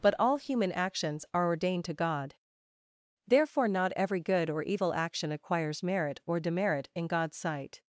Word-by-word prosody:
But 205 0 +6
all 250 +7 +4
human 250 -10 0
actions 175 -4 -2
are 175 0 +3
ordained 175 +1 0
to 165 - -4
God. 150 -3 -2 0.9
Therefore 280 0 +5
not 185 -2 +1
every 195 0 +1
good 170 -1 +1
or 155 0 -2
evil 190 -1 0
action 165 -1 -2
acquires 155 0 -2
merit 180 -6 -1
or 170 0 0
demerit 170 -3 0
in 170 -1 -3
God's 165 -2 -1
sight. 150 -5 -6
175 Hz, 165 wpm, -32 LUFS, 160-190 Hz, 0.9 s, But